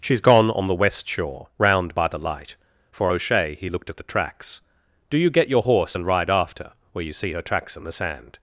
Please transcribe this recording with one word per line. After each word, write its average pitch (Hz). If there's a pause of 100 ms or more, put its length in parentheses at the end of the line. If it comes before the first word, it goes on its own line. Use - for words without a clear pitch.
She's 120
gone 113
on 98
the 92
west -
shore, 73 (100)
round 95
by 85
the 80
light, 76 (360)
for 92
O'Shea 87
he 95
looked 87
at -
the -
tracks. - (480)
Do 147
you 165
get 151
your 127
horse 113
and 90
ride 90
after, 90 (220)
where 90
you 76
see 87
her 85
tracks -
in -
the 82
sand." 69 (100)